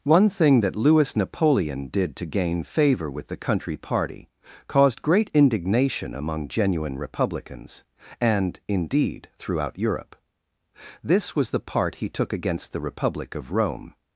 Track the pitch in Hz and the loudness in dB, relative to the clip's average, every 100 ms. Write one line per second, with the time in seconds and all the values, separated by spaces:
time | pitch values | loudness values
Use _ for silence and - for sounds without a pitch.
0 | 139 170 208 - 156 131 98 76 131 156 | 6 6 6 4 6 6 4 2 4 4
1 | 143 113 92 - 156 123 78 67 67 95 | 4 0 -2 2 2 2 0 -4 -4 -2
2 | 87 67 85 82 87 85 78 - 147 104 | -2 -4 -6 -2 0 -2 -2 0 2 2
3 | 78 69 - - - 101 - 76 - 113 | -2 -8 -10 -8 -2 -2 -2 -8 -4 -2
4 | 76 52 - _ - - - 139 139 - | -2 -8 -18 _ -20 -20 -2 4 4 2
5 | - 185 220 151 139 107 87 117 135 - | 0 0 2 4 4 4 0 0 0 -2
6 | 65 62 78 80 71 - 98 85 78 67 | -6 -6 -4 -4 -4 0 0 0 -2 -6
7 | 73 - 123 80 - 64 - - _ _ | -8 -4 -4 -4 -8 -16 -16 -20 _ _
8 | - - 117 104 92 - - 98 80 143 | -20 -2 0 2 0 -4 -2 -2 0 0
9 | 113 57 - _ - 82 73 - 110 90 | 0 -4 -16 _ -4 -2 -2 -2 -2 -2
10 | - - _ _ _ _ _ - - - | -8 -20 _ _ _ _ _ -20 -20 -14
11 | 110 196 - 156 127 113 - - 87 - | 0 0 0 -2 -2 -4 -2 -2 -2 -2
12 | 98 - 107 95 92 82 - - 73 - | -6 -4 -4 -2 -2 -4 -6 -6 -6 -4
13 | 127 80 67 76 65 98 101 60 55 _ | -4 -4 -8 -10 -6 -2 -2 -4 -12 _
14 | _ | _